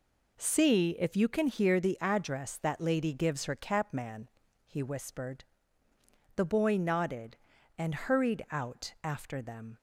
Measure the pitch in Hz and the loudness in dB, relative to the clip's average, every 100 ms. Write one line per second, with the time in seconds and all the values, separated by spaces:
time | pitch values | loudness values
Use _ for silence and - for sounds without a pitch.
0 | _ _ _ _ - - 311 208 170 170 | _ _ _ _ 0 4 6 6 4 0
1 | 170 196 233 320 302 - 196 185 185 175 | 0 2 2 2 0 2 4 4 2 0
2 | 180 208 170 135 135 - 156 - 165 165 | 0 0 -2 -6 -6 -4 -4 0 0 0
3 | 156 135 165 139 - 143 - 202 208 135 | 0 0 0 0 -6 -6 -2 -2 0 -6
4 | 117 110 110 _ _ _ _ 151 127 139 | -8 -10 -16 _ _ _ _ -6 -4 -6
5 | - - 131 131 - _ _ _ _ _ | -8 -8 -8 -10 -18 _ _ _ _ _
6 | _ _ _ - 175 214 214 208 170 170 | _ _ _ -2 2 4 4 4 2 2
7 | 170 120 113 - _ _ _ - 165 151 | 0 -4 -10 -18 _ _ _ -4 -4 -4
8 | - 262 254 214 - 151 123 - - - | 0 2 2 0 -4 -6 -6 -8 -12 -8
9 | 160 143 - 139 117 113 110 113 | -6 -6 -6 -10 -8 -12 -14 -14